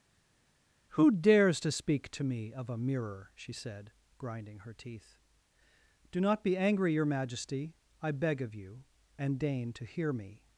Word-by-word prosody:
"Who 310 Hz, -2 st, +8 dB
dares 200 Hz, -, +7 dB
to 155 Hz, +3 st, -1 dB
speak 145 Hz, 0 st, -1 dB
to 145 Hz, -, -6 dB
me 115 Hz, -5 st, -4 dB
of 130 Hz, -1 st, -10 dB
a 125 Hz, -2 st, -6 dB
mirror?" 115 Hz, -6 st, -4 dB
she 120 Hz, -, -12 dB
said, 105 Hz, -3 st, -11 dB, 0.3 s
grinding 115 Hz, -5 st, -10 dB
her 115 Hz, +4 st, -15 dB
teeth. 110 Hz, 0 st, -16 dB, 0.9 s
"Do 180 Hz, -, -3 dB
not 210 Hz, +3 st, +2 dB
be 185 Hz, -2 st, +2 dB
angry, 190 Hz, -3 st, +3 dB
your 155 Hz, 0 st, +2 dB
Majesty, 135 Hz, +2 st, -4 dB, 0.3 s
I 155 Hz, -, -1 dB
beg 150 Hz, -1 st, -1 dB
of 115 Hz, -4 st, -7 dB
you, 105 Hz, +6 st, -16 dB, 0.3 s
and 140 Hz, -2 st, -2 dB
deign 130 Hz, -5 st, -2 dB
to 120 Hz, -, -12 dB
hear 155 Hz, +4 st, -3 dB
me. 105 Hz, -4 st, -10 dB
130 Hz, 165 wpm, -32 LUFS, 115-155 Hz, 0.9 s, Who